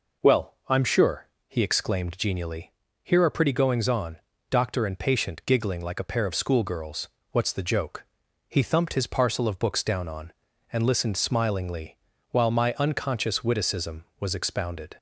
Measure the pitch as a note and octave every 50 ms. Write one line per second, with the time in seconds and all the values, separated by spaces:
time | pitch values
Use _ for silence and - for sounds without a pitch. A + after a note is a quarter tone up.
0 | _ _ _ _ - C#3 B2 F#2 D#2 - _ _ _ - C3+ C3 C3 - - -
1 | E3+ G2 D2+ - - _ _ _ _ _ - B2 G#2+ - - - - - G2+ F#2
2 | F2+ E2+ E2 - - G#2 F#2 F2+ F2 E2 E2 E2 E2+ _ _ _ _ _ _ _
3 | _ - F3+ F3+ F3+ E3 - - D#3+ D3 B2+ - C3+ C3 B2 A#2+ G#2+ B2 B2 A2
4 | F2 E2 E2 - _ _ _ _ _ _ - B2 B2+ - - B2+ A2+ G2 F#2+ -
5 | - C#3 C3 - - - E2 - _ - C3 A#2+ G#2+ G2+ F2+ F2 E2+ E2+ F2 -
6 | F#2+ - - A#2+ G#2+ F#2+ - - - - C3+ A#2+ G#2+ F2+ F2+ E2 D#2 D#2 D#2 -
7 | - - _ _ _ _ - B2 A2+ - - - F2+ - A2+ G#2 E2 - - -
8 | - _ _ _ _ _ _ _ _ _ - C#3+ B2+ - - E3 F3 - - C#3
9 | B2 - - - B2+ A#2 - - A#2+ A2 F#2+ - - G#2+ - - - - G2+ F#2
10 | F2+ E2 D#2 D#2 D#2+ E2+ _ _ _ _ _ _ _ _ - A#2 A2+ A#2+ B2+ -
11 | - A2+ G2+ - - - B2 A#2 A#2 A2 G2+ F#2+ F2+ F2 F2 E2 E2 - _ _
12 | _ _ _ _ _ _ - B2 A#2 A2+ A#2 A#2 A#2+ A#2+ - - C#3+ D3+ D3 -
13 | - C#3 B2+ G#2+ - A2+ F#2+ - - A2+ A#2+ A2 F#2+ - - F#2 - - D#2+ D#2+
14 | - _ _ _ G2+ F#2+ F2+ E2+ - - - G#2 F2+ F2 F2 D#2+ D#2 - - -